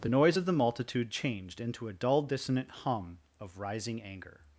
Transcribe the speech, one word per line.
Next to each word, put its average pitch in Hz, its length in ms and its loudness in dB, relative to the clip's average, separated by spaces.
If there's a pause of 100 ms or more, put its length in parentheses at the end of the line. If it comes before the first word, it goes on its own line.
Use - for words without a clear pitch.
The - 80 -2
noise 151 320 6
of 185 80 2
the 185 80 2
multitude 120 580 2
changed 101 520 -6
into 117 260 -6
a 104 60 -8
dull 131 300 4
dissonant 131 460 -2
hum 90 500 -4 (200)
of 98 220 -12
rising 110 420 -6
anger. 98 420 -14 (140)